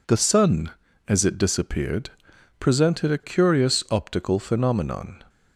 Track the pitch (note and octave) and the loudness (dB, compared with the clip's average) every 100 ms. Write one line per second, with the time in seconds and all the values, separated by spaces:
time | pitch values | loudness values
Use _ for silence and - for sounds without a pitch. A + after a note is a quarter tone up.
0 | - A#2 - G#3 G3+ E2 D#2+ - _ _ | 0 0 2 4 4 2 -4 -12 _ _
1 | - G2+ F#2+ F#2+ G2 - F2 - C#2 E2+ | -2 2 2 2 -2 -2 -4 -4 -4 -6
2 | - _ _ - _ _ - C3 D#3+ E3 | -8 _ _ -20 _ _ -2 2 2 0
3 | D3+ D3 - - F3+ D#3 B2+ - - G#2+ | -2 -4 -4 0 2 4 2 0 -2 -4
4 | - F#2 - G2 - A#2 B2+ A2+ D2 G#1 | -2 -6 0 -2 0 0 0 0 -2 -6
5 | - F#2+ - _ _ | -10 -18 -20 _ _